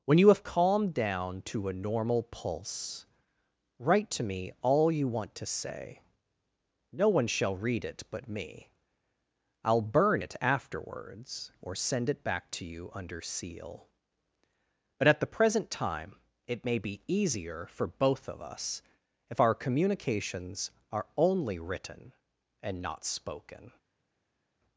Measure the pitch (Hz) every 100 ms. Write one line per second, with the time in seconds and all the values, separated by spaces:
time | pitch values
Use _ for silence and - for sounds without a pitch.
0 | - 160 202 196 - 175 180 208 202 139
1 | 107 92 92 92 - 117 95 92 104 113
2 | 113 120 117 - 101 78 95 - - -
3 | - _ _ _ _ _ _ _ 120 202
4 | 208 - 110 95 92 - 123 143 160 156
5 | 135 113 101 - - - 135 - 65 -
6 | _ _ _ _ _ _ _ _ _ 147
7 | 214 175 117 - 101 92 113 117 80 78
8 | - 92 - 107 80 50 - _ _ _
9 | _ _ _ _ _ _ 110 117 107 147
10 | 202 147 87 - 127 135 - - - -
11 | - 101 - - - _ - 95 - 127
12 | 120 139 110 90 _ - 87 82 87 101
13 | 90 85 - - 90 85 - 87 _ _
14 | _ _ _ _ _ _ _ _ _ _
15 | 135 147 - - 226 214 165 - 107 78
16 | 80 98 _ _ - 120 123 120 104 101
17 | - 190 196 110 82 80 90 - 98 -
18 | 135 131 - - 65 - - - _ _
19 | _ _ _ - 117 107 139 127 190 202
20 | - 104 - 92 90 95 - _ _ 107
21 | - - 175 190 127 87 82 90 - 82
22 | 127 _ _ _ _ _ 113 90 87 -
23 | - - - 73 - - - _ _ _
24 | _ _ _ _ _ _ _